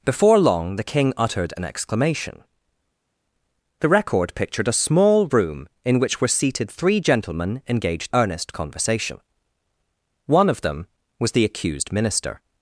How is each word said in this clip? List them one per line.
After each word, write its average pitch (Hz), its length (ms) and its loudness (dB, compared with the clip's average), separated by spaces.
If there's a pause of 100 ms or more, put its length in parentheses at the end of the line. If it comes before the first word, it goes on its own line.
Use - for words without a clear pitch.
Before 208 360 4
long 92 380 2
the 104 60 -6
king 139 320 0
uttered 95 420 -2
an 90 60 -8
exclamation. - 760 -4 (1400)
The 160 80 0
Record 147 460 2
pictured - 340 -4
a - 160 -2
small 202 440 4
room 82 400 0 (180)
in 127 120 2
which - 220 0
were 127 80 2
seated 127 420 -2
three 196 300 0
gentlemen 104 680 -2
engaged 90 440 -2
earnest 104 400 -2
conversation. 82 640 -4 (1120)
One 180 220 6
of 131 120 -2
them 78 260 -4 (320)
was 117 120 0
the 117 140 4
accused 76 460 -4
minister. 98 520 -2 (180)